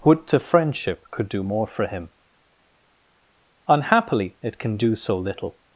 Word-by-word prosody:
Would 160 +1 +6
to 145 - +5
friendship 160 -1 0
could 115 -4 -5
do 100 -1 -4
more 105 +3 -2
for - - -3
him! 85 -4 -9 1.6
Unhappily 150 - +3
it 115 -2 -7
can 110 -3 -4
do 115 +1 +1
so 95 - 0
little." 100 +2 -7
110 Hz, 145 wpm, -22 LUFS, 100-150 Hz, 1.6 s, Would